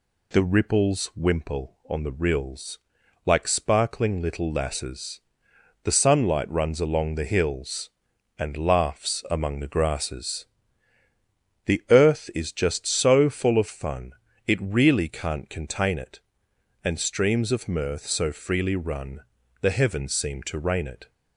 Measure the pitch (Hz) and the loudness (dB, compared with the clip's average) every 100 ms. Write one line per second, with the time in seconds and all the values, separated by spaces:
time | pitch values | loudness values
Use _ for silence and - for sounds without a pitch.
0 | _ _ _ 95 92 101 - 107 101 95 | _ _ _ 0 4 2 4 2 2 -2
1 | - - 85 82 - 71 65 _ - 78 | -8 0 0 0 -2 -8 -8 _ -8 -4
2 | 76 67 85 76 67 65 - - _ _ | -4 -2 0 0 -2 -12 -16 -16 _ _
3 | _ _ - 85 - - - 107 117 - | _ _ 2 2 2 -4 2 2 2 -2
4 | 110 92 82 - 82 76 65 - 65 67 | -2 0 -4 -4 -4 -2 -4 -6 -10 -10
5 | - - _ _ _ _ _ _ - - | -14 -16 _ _ _ _ _ _ -2 2
6 | 135 147 107 76 - 80 78 78 80 80 | 4 4 4 0 0 -2 -2 -2 0 0
7 | 78 78 76 104 78 67 65 - - _ | 0 -2 0 0 0 -2 -10 -12 -12 _
8 | _ _ _ - 78 73 80 90 76 - | _ _ _ -8 -8 -2 2 2 2 -4
9 | - - - 82 78 71 71 80 78 73 | -8 -8 -4 -2 -2 -4 -4 0 0 0
10 | - 64 - - - _ _ _ _ _ | -6 -8 -10 -10 -14 _ _ _ _ _
11 | _ _ _ _ _ _ - - - 120 | _ _ _ _ _ _ -2 -2 6 8
12 | 151 143 - 80 82 - 90 - - - | 8 4 -6 -6 -6 -2 -2 -2 -4 0
13 | 131 135 147 - 123 113 104 - 80 65 | 4 6 4 2 2 2 0 -6 -8 -8
14 | 64 _ _ _ - 101 98 107 147 127 | -12 _ _ _ -2 -2 0 4 4 4
15 | 80 - 85 73 - - 76 - 98 80 | 0 -4 -4 -4 -8 -10 -8 -2 0 -2
16 | 64 - _ _ _ _ _ _ 92 82 | -8 -18 _ _ _ _ _ _ -4 -2
17 | - - 98 117 110 120 - 85 71 73 | -6 0 2 2 0 -2 -2 -4 -2 -6
18 | - - 80 - - 92 92 95 82 71 | -6 -2 -2 -4 -4 -2 0 -2 -4 -6
19 | 67 67 _ _ _ _ 95 90 131 76 | -8 -14 _ _ _ _ -2 2 0 0
20 | 67 - 73 67 - 78 85 92 71 60 | -4 -4 -4 -8 -8 -4 -2 -2 -4 -12
21 | - _ _ | -20 _ _